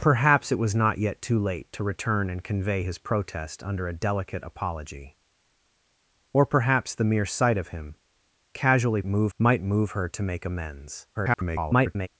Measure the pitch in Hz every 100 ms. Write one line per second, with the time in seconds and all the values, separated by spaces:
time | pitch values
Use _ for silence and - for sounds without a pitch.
0 | 156 123 147 147 - 117 110 110 110 90
1 | 104 - - 117 101 87 - - 101 95
2 | - 107 95 90 - 101 98 98 92 85
3 | - 107 98 82 78 - 92 98 90 85
4 | 107 101 92 92 - - 95 80 71 69
5 | 67 _ _ _ _ _ _ _ _ _
6 | _ _ _ 135 143 143 120 131 - -
7 | 110 110 101 - 123 104 85 85 76 -
8 | _ _ _ _ _ - 135 131 120 107
9 | 95 101 107 - 117 120 98 104 104 104
10 | 90 - 98 90 87 87 80 71 73 -
11 | - - 98 120 87 82 78 123 131 101
12 | 92